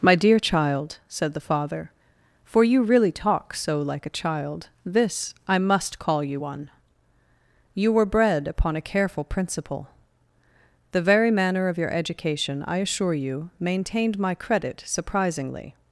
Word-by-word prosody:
'My 185 0 +9
dear 215 +5 +6
child,' 150 -6 0
said 155 -3 -4
the - - -4
father 145 - -3 0.5
'for 225 - +4
you 250 +3 +5
really 230 -4 +5
talk 210 +5 -1
so 150 -2 -2
like 145 0 -5
a - - -8
child 150 -2 -5
this 215 0 0
I 190 -1 +3
must 195 -1 +1
call 155 -2 0
you 140 0 -5
one 145 0 -9 1.0
you 215 +3 +2
were 220 -1 +5
bred 210 -7 +3
upon 160 -1 -2
a - - -3
careful 195 -3 -1
principle; 150 -6 -6 1.0
the 185 - +1
very 210 +5 +6
manner 185 -3 +2
of 180 -1 -3
your 165 -2 -1
education, 155 -4 -3
I 175 - -2
assure 190 -2 0
you, 140 +3 -5
maintained 195 +5 -1
my 190 -2 0
credit 215 +3 -3
surprisingly. 175 -6 -3
175 Hz, 150 wpm, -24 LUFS, 150-200 Hz, 1.0 s, My